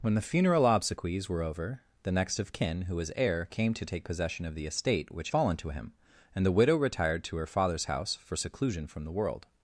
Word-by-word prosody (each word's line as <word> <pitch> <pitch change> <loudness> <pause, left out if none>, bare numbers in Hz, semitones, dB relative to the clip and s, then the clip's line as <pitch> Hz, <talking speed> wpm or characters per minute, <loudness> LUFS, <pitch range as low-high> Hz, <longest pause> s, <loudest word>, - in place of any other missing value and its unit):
When 110 -4 +2
the 110 -1 0
funeral 170 -4 +6
obsequies 95 -4 +2
were 85 -2 -1
over, 80 - -6 0.2
the 95 - -3
next 95 0 +1
of - - -4
kin 85 +3 -2
who 90 -1 -5
was 85 -2 -3
heir 85 0 +1
came 115 +4 0
to - - -6
take 90 -3 -6
possession 85 0 -4
of 80 -1 -7
the 75 -1 -6
estate 75 - 0
which - - -7
fallen - - +2
to - - -8
him, - - -9 0.4
and 95 -1 +1
the 95 0 +3
widow 120 +9 +8
retired 85 - +1
to - - -5
her 80 -1 -3
father's 95 -5 +1
house - - -2
for - - -9
seclusion 105 - -2
from 75 +1 -11
the 80 - -8
world. 105 +3 -3
90 Hz, 230 wpm, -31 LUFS, 85-110 Hz, 0.4 s, widow